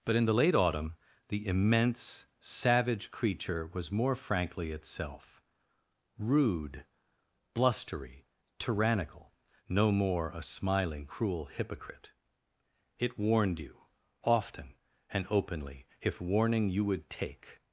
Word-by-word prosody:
But 115 - +2
in 115 0 +5
the 110 - +4
late 155 +11 +5
autumn 80 -2 +2 0.3
the 105 +1 -4
immense, 115 +5 +2
savage 120 -3 +2
creature 90 -7 -2
was 90 +1 -5
more 125 +6 +2
frankly 90 -9 -2
itself: 75 0 -8 0.8
rude, 105 - +1 0.7
blustery, 70 - 0 0.3
tyrannical, 105 -6 0 0.3
no 105 +3 +4
more 95 -5 +1
a 85 -2 -9
smiling, 90 -4 0
cruel 85 -1 -3
hypocrite. - - -9 0.9
It 120 -1 -2
warned 105 -5 +3
you, 75 - -11 0.5
often 115 -3 0 0.3
and 95 -2 -2
openly, 75 -9 -2 0.2
if - - -1
warning 110 +3 +3
you 100 +3 +1
would 95 -7 -2
take. - - -8
100 Hz, 110 wpm, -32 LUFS, 85-115 Hz, 0.9 s, in